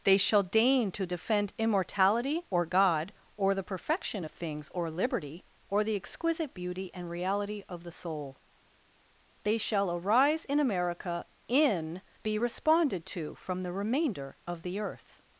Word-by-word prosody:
They 195 -1 +7
shall 200 +1 +5
deign 225 +3 +4
to 195 - -2
defend 200 +3 -1
immortality 225 - +2
or 175 -2 +2
God 180 0 +3 0.2
or 195 -1 +3
the 195 0 -3
perfection 200 - -2
of 155 - -7
things 150 -3 -6
or 170 -2 -1
liberty 165 - -2 0.3
or 205 +2 +3
the 215 0 0
exquisite 325 - -2
beauty 180 +1 -5
and 175 -2 -7
reality 200 +4 -2
of 175 -2 -9
the 170 - -9
soul. 150 -5 -7 1.1
They 215 +2 +2
shall 200 -4 +1
arise 250 - +3
in 285 +1 +2
America 180 -7 -1 0.2
in 190 - +2 0.2
be 215 0 0
responded 240 - +2
to 160 -4 -5
from 185 0 -4
the 180 - -3
remainder 205 - -1
of 175 -1 -5
the 185 +3 -3
earth. 210 - -7
195 Hz, 150 wpm, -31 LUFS, 175-220 Hz, 1.1 s, They